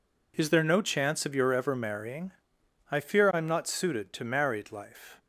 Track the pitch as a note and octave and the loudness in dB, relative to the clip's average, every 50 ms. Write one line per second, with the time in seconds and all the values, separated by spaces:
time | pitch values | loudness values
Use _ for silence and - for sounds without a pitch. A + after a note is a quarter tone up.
0 | _ _ _ _ _ _ _ - D#3+ D3+ E3+ E3 D#3+ D#3 E3+ G#3+ G#3 - - D3 | _ _ _ _ _ _ _ -2 0 4 4 4 4 4 2 2 2 0 0 0
1 | C#3 C#3+ D#3 - - D3+ C#3 C3+ B2+ C3 B2+ B2+ B2+ C#3+ C3+ B2 A#2 G#2+ G#2 G#2 | 0 0 0 -2 -6 -2 0 2 2 2 2 2 0 -2 -2 -2 -4 -4 -6 -6
2 | G#2+ A#2 B2+ D#3 F3+ F#3 _ _ _ _ _ _ _ _ _ _ _ _ D3 D3 | -8 -10 -8 -8 -10 -12 _ _ _ _ _ _ _ _ _ _ _ _ -4 -4
3 | - - - G3+ G#3 G3 F3+ E3 D#3+ D#3+ E3 E3+ D#3 - - - - F3+ C#3+ A2 | -2 2 4 6 6 6 4 2 0 0 -2 -2 -2 -4 -6 -2 -2 -2 -2 -4
4 | G2 - - - B2+ A#2 B2+ C#3+ D3 C#3 A2+ G#2+ G2+ - A2+ G2+ G#2 G#2+ - - | -6 -8 -10 -10 -6 -4 -2 0 0 0 -2 -4 -6 -10 -12 -12 -12 -14 -18 -20
5 | - - - _ _ | -20 -20 -20 _ _